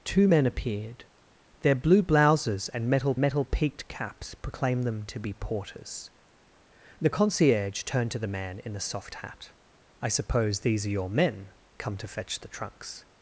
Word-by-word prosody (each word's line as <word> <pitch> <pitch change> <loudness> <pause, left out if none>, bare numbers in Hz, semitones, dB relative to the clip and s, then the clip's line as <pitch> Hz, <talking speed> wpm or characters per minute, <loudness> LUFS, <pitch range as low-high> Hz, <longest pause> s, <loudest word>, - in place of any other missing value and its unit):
Two 200 +1 +5
men 160 -8 +6
appeared; 115 -1 -5 0.5
their 140 -2 +5
blue 175 +10 +6
blouses 150 - +4
and 120 -1 -4
metal 135 0 +2
metal 140 0 +2
peaked 150 0 -3
caps - - -9
proclaimed 125 -1 -2
them 110 -3 -3
to 115 +4 -9
be 105 -2 -6
porters. 105 0 -8 0.9
The 155 - +3
concierge 140 - +3
turned 120 -4 -1
to 120 - -4
the 110 - -4
man 95 0 -7
in 115 -3 -10
the 100 - -8
soft 85 - -6
hat. - - -13 0.5
"I - - -2
suppose 105 -4 +1
these 110 -3 0
are 100 - -3
your 95 -2 -3
men, 105 - 0 0.2
come 105 - -6
to 110 +2 -10
fetch - - -6
the - - -17
trunks?" - - -11
120 Hz, 170 wpm, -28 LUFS, 105-140 Hz, 0.9 s, men